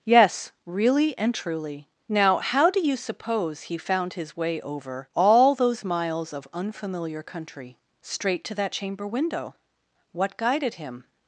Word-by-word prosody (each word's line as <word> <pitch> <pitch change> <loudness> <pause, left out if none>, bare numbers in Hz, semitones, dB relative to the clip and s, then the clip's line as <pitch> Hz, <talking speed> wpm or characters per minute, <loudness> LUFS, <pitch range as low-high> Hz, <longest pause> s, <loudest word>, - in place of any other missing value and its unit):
Yes, 230 -4 +6
really 250 - +2
and 220 +3 +1
truly. 155 -8 -6 0.2
Now, 200 -3 +5
how 290 +8 +4
do 385 -1 0
you 280 -4 +1
suppose 220 -9 -4
he 170 - -6
found 180 +2 -2
his 155 -3 -8
way 165 -1 -2
over 135 -2 -9
all 230 +9 +8
those 245 -4 0
miles 165 -3 -3
of 140 -1 -9
unfamiliar 180 -4 -6
country, 145 -7 -12 0.2
straight 190 -3 -2
to 215 - -6
that 200 -1 -2
chamber 195 +1 -5
window? 280 +10 -3 0.6
What 195 +3 -2
guided 250 +2 0
him? 130 -7 -11
190 Hz, 150 wpm, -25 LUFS, 160-230 Hz, 0.6 s, all